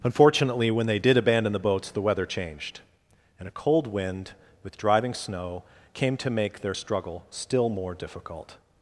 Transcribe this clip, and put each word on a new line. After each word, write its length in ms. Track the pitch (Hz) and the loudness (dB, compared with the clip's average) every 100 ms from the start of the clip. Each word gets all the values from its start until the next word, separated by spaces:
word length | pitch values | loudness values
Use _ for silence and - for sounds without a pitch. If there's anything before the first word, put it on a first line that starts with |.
Unfortunately 680 | 131 - 151 - 135 120 113 | 0 8 6 8 0 0 0
when 160 | 113 110 | 2 0
they 120 | 104 | 2
did 200 | 127 127 | 4 6
abandon 340 | 110 117 107 | 6 2 2
the 80 | 101 | 0
boats 300 | 101 98 - | 0 0 -2
the 120 | 104 | -2
weather 240 | 101 95 90 | 0 0 -2
changed, 540 | - 85 73 - - _ _ _ _ _ _ | -6 -8 -10 -14 -16 _ _ _ _ _ _
and 80 | 90 | -14
a 60 | |
cold 340 | - 147 160 131 | -4 2 2 0
wind 460 | 101 92 95 95 - - _ | -4 -4 -6 -12 -18 -20 _
with 160 | 98 - | -18 -4
driving 360 | 107 107 123 | 2 4 2
snow 500 | 120 - 92 90 90 - - _ | -6 -8 -8 -8 -10 -14 -20 _
came 240 | - 131 131 | -2 0 0
to 140 | 135 | -2
make 300 | 113 104 - | -2 -2 -4
their 140 | 101 | -6
struggle 540 | 95 - 98 92 85 - | -6 -4 -4 -4 -14 -14
still 400 | - - 127 117 | -16 -2 0 0
more 240 | 101 92 | -2 -8
difficult. 640 | 90 82 87 - 80 - - _ _ | -10 -12 -12 -14 -16 -16 -20 _ _